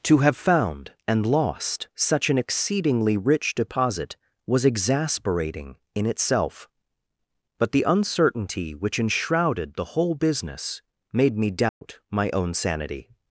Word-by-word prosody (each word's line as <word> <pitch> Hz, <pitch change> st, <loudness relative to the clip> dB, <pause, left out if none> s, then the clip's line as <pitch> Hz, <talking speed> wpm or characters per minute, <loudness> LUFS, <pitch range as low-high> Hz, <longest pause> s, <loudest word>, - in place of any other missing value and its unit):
To 155 Hz, -, +7 dB
have 145 Hz, 0 st, +5 dB
found 125 Hz, -, +1 dB
and 110 Hz, -1 st, +2 dB
lost 150 Hz, +5 st, 0 dB
such 155 Hz, -1 st, +2 dB
an 135 Hz, -, +3 dB
exceedingly 125 Hz, -, +1 dB
rich 145 Hz, +9 st, +2 dB
deposit 120 Hz, -3 st, -2 dB, 0.3 s
was 130 Hz, +3 st, +2 dB
exasperating 95 Hz, -, 0 dB, 0.2 s
in 105 Hz, 0 st, -1 dB
itself 115 Hz, -, 0 dB, 0.9 s
but 115 Hz, -, 0 dB
the 140 Hz, -, +3 dB
uncertainty 115 Hz, -, +1 dB
which 105 Hz, +10 st, -3 dB
enshrouded 120 Hz, -, 0 dB
the 90 Hz, -, -7 dB
whole 165 Hz, +1 st, +1 dB
business 140 Hz, -, -2 dB, 0.3 s
made 130 Hz, -1 st, +3 dB
me 110 Hz, -1 st, +1 dB
doubt 90 Hz, -, -3 dB
my 100 Hz, 0 st, -1 dB
own 90 Hz, -3 st, -2 dB
sanity. 75 Hz, -, -4 dB
115 Hz, 125 wpm, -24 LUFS, 95-150 Hz, 0.9 s, To